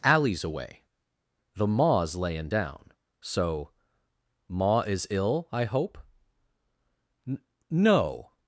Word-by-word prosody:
Allie's 145 - +5
away 80 -1 -8 0.7
the' 105 +1 +1
Ma's 105 - +3
layin' 85 -4 -4
down, 95 -7 -3 0.3
so" 80 -4 -2 0.8
"Ma 95 +6 +2
is 100 -5 -2
ill, 105 - 0
I 120 0 0
hope?" 110 - -2 1.3
"N 135 +2 -5 0.3
no. 195 +4 +4
105 Hz, 100 wpm, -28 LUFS, 85-135 Hz, 1.3 s, Allie's